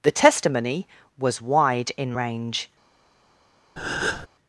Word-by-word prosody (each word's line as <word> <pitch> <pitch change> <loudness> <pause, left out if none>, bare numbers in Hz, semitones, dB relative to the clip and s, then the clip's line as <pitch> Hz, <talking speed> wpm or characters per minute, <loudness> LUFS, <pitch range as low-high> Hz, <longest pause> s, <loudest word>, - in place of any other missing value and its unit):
The 150 - +5
testimony 150 - +4 0.3
was 125 -3 -1
wide 125 -2 +2
in 125 -3 -5
range. 115 -1 -4
125 Hz, 80 wpm, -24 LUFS, 120-140 Hz, 0.3 s, The